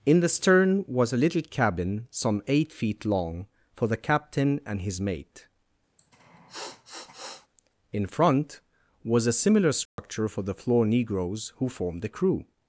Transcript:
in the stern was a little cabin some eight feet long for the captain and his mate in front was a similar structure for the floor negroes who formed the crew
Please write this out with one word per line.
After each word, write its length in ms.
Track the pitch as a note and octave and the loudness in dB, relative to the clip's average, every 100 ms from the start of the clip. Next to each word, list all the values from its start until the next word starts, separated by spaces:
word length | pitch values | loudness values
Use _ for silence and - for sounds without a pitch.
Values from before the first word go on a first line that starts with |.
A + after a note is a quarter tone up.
in 140 | - E3+ | 4 4
the 100 | E3+ | 4
stern 540 | - F#3+ F#3 F#3+ F#3+ - | 0 4 4 4 0 -2
was 260 | B2+ A#2 | 0 0
a 40 | B2 | 2
little 260 | D#3 E3 | 2 0
cabin 640 | - - A2+ F2 F2 G#2 A#2+ | -4 0 0 0 -4 -4 -8
some 320 | - A#2 G#2 A#2 | -4 -2 -2 0
eight 260 | C#3+ D#3 | 0 0
feet 320 | - A2+ G#2 | -4 -4 -4
long 400 | G#2+ G2 E2+ E2+ G2 _ _ | -2 -2 -2 -8 -12 _ _
for 120 | - A2+ | -6 -4
the 100 | A2 | -2
captain 600 | - D3 D3+ - C#3 C#3+ | -2 -2 -2 -2 0 -2
and 160 | - G2+ | -6 -6
his 180 | F#2+ F#2 | -6 -4
mate 480 | G2 D#2+ C#2+ - _ _ _ _ _ _ _ _ _ - - - - - - - - - - - _ _ _ _ _ | -4 -4 -10 -20 _ _ _ _ _ _ _ _ _ -20 -20 -16 -14 -16 -20 -18 -18 -18 -16 -18 _ _ _ _ _
in 140 | G#2 G2 | -6 -4
front 540 | - E3 C3+ D3+ - _ _ _ _ | 2 4 4 0 -10 _ _ _ _
was 220 | A2 A#2+ A#2 | 0 2 2
a 60 | |
similar 400 | A2+ A#3 G#3+ E3+ | 0 2 4 4
structure 560 | B2+ - - - - A2 | 0 -6 -14 -12 -4 -4
for 140 | - | -2
the 120 | G2 | -6
floor 300 | F#2+ - A#2+ | -4 2 2
negroes 680 | G#2+ A#2+ A2 G2 F2+ G#2+ - _ | 4 2 0 -2 -4 -6 -10 _
who 100 | C3 | -6
formed 340 | - F2+ F2 | -2 -6 -4
the 60 | G#2 | -8
crew 360 | - F#3+ A#2 - _ | -2 0 0 -6 _